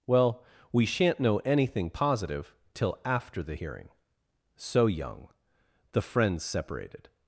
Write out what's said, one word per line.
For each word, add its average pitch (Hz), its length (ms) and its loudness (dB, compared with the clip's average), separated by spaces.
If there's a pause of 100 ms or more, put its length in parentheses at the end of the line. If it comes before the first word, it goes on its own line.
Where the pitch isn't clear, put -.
Well, 123 360 2 (280)
we 120 140 4
shan't - 340 0
know 110 200 4
anything 127 500 0
positive 101 640 -4 (180)
till 98 320 -2
after 123 380 -4
the 76 120 -8
hearing. 65 360 -10 (680)
So 120 300 2
young." 69 420 -6 (640)
The 113 80 0
friends 101 440 0
separated. - 640 -8 (180)